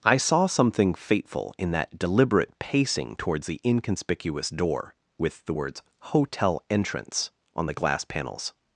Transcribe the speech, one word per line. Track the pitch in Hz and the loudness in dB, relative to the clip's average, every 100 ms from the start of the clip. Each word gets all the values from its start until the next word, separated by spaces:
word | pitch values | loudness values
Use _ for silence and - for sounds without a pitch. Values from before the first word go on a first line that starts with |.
I | 110 127 | 4 4
saw | - 160 185 | 4 2 2
something | - 123 110 98 | 2 2 4 2
fateful | 82 - 107 - - 50 - | 0 0 0 0 -8 -8 -6
in | 92 | -2
that | 82 - - | -2 -4 -4
deliberate | 87 104 131 101 - _ | 0 4 4 4 2 _
pacing | - 139 135 - 60 55 | -2 0 0 -2 -6 -6
towards | - 78 | -4 -4
the | 82 82 | -4 -2
inconspicuous | 123 120 113 92 - 87 87 71 - | 0 0 0 -4 -2 -4 -2 -4 -6
door | 78 87 67 - _ _ - | -2 -2 -2 -6 _ _ -4
with | 78 - | -4 -2
the | - | -6
words | 76 69 - _ _ | -4 -4 -8 _ _
Hotel | - 156 139 - 98 82 _ | 0 0 0 0 0 0 _
Entrance | 104 101 67 50 - - _ _ | 0 0 -6 -6 -8 -8 _ _
on | - | -6
the | 80 | -4
glass | 73 80 69 | -2 -2 -2
panels. | - 76 65 50 - _ _ | -4 -6 -6 -8 -12 _ _